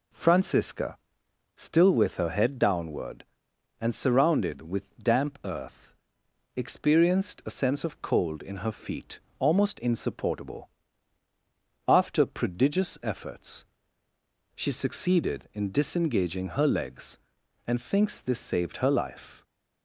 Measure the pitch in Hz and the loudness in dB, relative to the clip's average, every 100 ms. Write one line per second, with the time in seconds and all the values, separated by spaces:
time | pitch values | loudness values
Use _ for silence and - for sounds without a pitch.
0 | _ - - 180 - 120 - - 69 - | _ 0 4 4 4 0 0 -4 -6 -8
1 | _ _ _ _ _ - - 165 190 135 | _ _ _ _ _ -16 -2 4 4 6
2 | 101 - 85 87 120 131 113 90 82 73 | 2 0 -2 2 0 2 0 2 -4 -6
3 | 62 60 - _ _ _ _ _ 113 - | -8 -12 -20 _ _ _ _ _ -4 -2
4 | 135 123 156 147 90 67 80 98 _ - | 2 4 4 2 -2 -6 -6 -6 _ -4
5 | - 120 143 - 98 78 64 - - _ | 0 2 0 -6 -8 -6 -8 -14 -20 _
6 | _ _ _ _ _ - 123 - 151 156 | _ _ _ _ _ -8 -6 -2 2 4
7 | 170 185 190 - - - 127 143 165 - | 4 2 0 -6 -6 0 0 0 -4 -6
8 | - 113 85 78 - 95 110 - - 76 | 0 2 2 -4 -8 -6 -6 -6 -8 -8
9 | - - _ _ 139 185 202 - 120 117 | -8 -18 _ _ 0 2 0 -2 -2 -2
10 | - - 92 80 67 - - _ _ _ | -2 -2 -4 -4 -8 -12 -14 _ _ _
11 | _ _ _ _ _ _ _ _ - 156 | _ _ _ _ _ _ _ _ 4 4
12 | 185 - 135 - 107 87 139 170 190 - | 4 0 0 0 -4 2 2 2 -4 -4
13 | 117 - 73 60 - - - _ _ _ | -6 -6 -10 -12 -12 -12 -14 _ _ _
14 | _ _ _ _ _ - - 127 127 - | _ _ _ _ _ -6 -4 -2 -2 -2
15 | - 185 92 69 - 107 101 98 151 175 | 2 2 2 -6 -8 -4 0 0 0 0
16 | 165 113 90 92 92 131 151 92 67 64 | 2 2 0 -2 -4 0 2 2 -2 -10
17 | - - _ _ _ _ - 120 - 196 | -12 -12 _ _ _ _ -4 -4 0 0
18 | 208 - - 123 - 90 85 - 131 131 | 0 -2 -2 -2 0 0 -2 -2 0 0
19 | 67 - - - _ _ _ _ | -2 -10 -20 -20 _ _ _ _